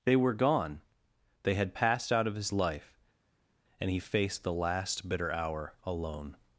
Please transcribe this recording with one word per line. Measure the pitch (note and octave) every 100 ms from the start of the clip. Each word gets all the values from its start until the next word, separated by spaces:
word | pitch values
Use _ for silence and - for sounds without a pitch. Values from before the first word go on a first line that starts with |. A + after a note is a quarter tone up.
They | -
were | C3 B2+
gone. | A2 C3 D3+ D#2+ D2+ _ _ _ _ _ _
They | G2
had | G2 G2
passed | - A#2 A#2+ -
out | A#2 A2
of | G#2
his | G2+
life, | G2 F2 D2+ - _ _ _ _ _ _ _ _ _
and | F#2+
he | F#2
faced | - G#2+ G2 -
the | F#2
last | E2+ E2+ F#2 F#2+ - F#2+
bitter | F2+ E2+
hour | E2 E2 D#2 D2+ -
alone. | F#2 E2+ D#2+ D2+ D2 D2 _